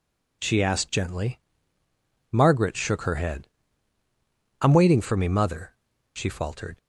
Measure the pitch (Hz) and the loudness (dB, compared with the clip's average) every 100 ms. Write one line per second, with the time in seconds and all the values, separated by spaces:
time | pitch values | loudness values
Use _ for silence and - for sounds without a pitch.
0 | _ _ _ _ - 110 95 92 - - | _ _ _ _ -2 0 2 -2 -4 -4
1 | 90 90 107 - _ _ _ _ _ _ | -4 -4 -6 -8 _ _ _ _ _ _
2 | _ _ _ 110 147 135 98 - - 107 | _ _ _ 4 4 4 0 -4 -6 -4
3 | - 78 85 71 - _ _ _ _ _ | -4 -4 -4 -6 -14 _ _ _ _ _
4 | _ _ _ _ _ _ 139 156 180 135 | _ _ _ _ _ _ 4 6 6 4
5 | - 101 90 98 104 85 - _ _ _ | 2 -2 0 0 0 -4 -14 _ _ _
6 | _ - - - 78 - 90 87 | _ -8 -8 -6 -10 -8 -14 -14